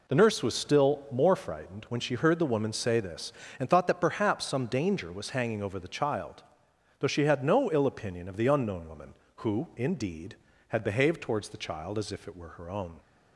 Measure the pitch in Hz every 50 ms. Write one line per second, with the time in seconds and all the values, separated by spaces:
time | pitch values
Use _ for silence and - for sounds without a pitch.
0 | _ _ 127 143 214 220 208 - - 117 - - - - 147 147 139 139 143 -
1 | - - 123 123 143 185 185 - - - 80 76 78 85 92 107 - - 120 120
2 | - - 127 113 - 160 170 165 170 139 117 107 107 110 107 - - 123 117 117
3 | 101 87 80 76 - - - - - - - - 131 - 175 180 180 185 185 -
4 | - 156 - - 208 202 - - - - - 135 127 107 123 131 160 196 208 160
5 | 95 82 87 98 104 - - 131 120 117 110 104 101 98 92 95 87 90 - -
6 | 143 147 131 101 82 - - - - _ _ _ _ _ _ _ _ _ _ _
7 | - 139 - 156 143 151 147 135 131 143 190 269 285 202 160 147 139 127 - -
8 | - 101 87 87 87 95 92 101 117 127 147 143 123 104 95 87 82 80 78 76
9 | 73 65 - _ _ _ _ - - 117 101 113 - - - - 120 151 196 135
10 | 110 92 82 78 82 104 - _ _ _ _ _ _ _ - 113 110 117 101 127
11 | 135 156 170 - - - 117 104 - - - - - - 87 80 80 92 107 110
12 | 104 101 98 - - - - 90 85 82 - - 85 85 95 104 92 85 82 76
13 | - _ _ _ _ _ _